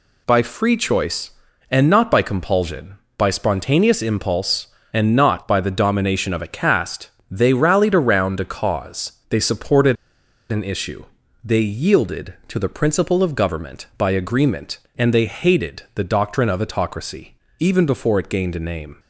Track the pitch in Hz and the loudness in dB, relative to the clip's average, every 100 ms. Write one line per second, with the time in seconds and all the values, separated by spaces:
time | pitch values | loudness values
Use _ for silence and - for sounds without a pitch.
0 | _ _ - 120 120 - 233 233 - 101 | _ _ 2 2 2 -2 0 0 0 0
1 | 82 - - _ _ _ _ 131 143 202 | 0 -6 -12 _ _ _ _ 2 4 4
2 | 240 127 95 98 - 92 85 73 85 98 | 4 2 2 -6 0 0 0 -8 -14 -20
3 | _ - 101 95 110 98 - 143 220 220 | _ 0 0 2 0 -2 2 2 4 2
4 | 113 104 101 87 98 - - _ _ 110 | 0 -2 0 -2 -2 -4 -6 _ _ 0
5 | 107 120 139 90 - 101 95 92 101 101 | 2 4 2 0 0 0 0 0 0 2
6 | 98 95 98 87 82 - 165 98 82 - | 0 -2 -2 -6 -6 -4 0 0 -2 -12
7 | - _ _ 95 123 127 160 196 214 190 | -18 _ _ 0 2 4 4 4 4 2
8 | 123 98 95 95 - - 104 80 87 - | 2 2 0 -2 -6 -4 -2 -4 -8 -12
9 | - _ _ 110 - 113 - 139 139 117 | -12 _ _ -2 0 -4 2 4 4 0
10 | _ _ _ _ _ 107 95 95 - 60 | _ _ _ _ _ -6 -4 -6 -8 -12
11 | - _ _ _ 104 113 107 104 170 196 | -16 _ _ _ 0 0 0 -2 2 4
12 | 95 80 - - - 110 98 - 151 170 | 2 -6 -10 -16 -8 -4 -4 0 0 0
13 | 175 180 185 127 95 80 76 65 - _ | 0 0 0 0 -2 -2 -10 -16 -20 _
14 | 98 95 90 123 143 80 - - _ - | 0 0 0 0 2 0 -8 -16 _ -2
15 | 120 117 113 - 180 175 80 69 - - | 2 2 0 0 2 2 -2 -12 -12 -8
16 | 92 104 104 - 117 92 107 - 87 82 | -2 -2 0 0 0 0 -4 -4 -4 -6
17 | - 71 - _ _ _ 175 185 160 127 | -10 -14 -16 _ _ _ 0 2 2 0
18 | 120 101 - 98 90 85 82 82 73 71 | 2 0 0 -4 -2 -4 -6 -8 -12 -18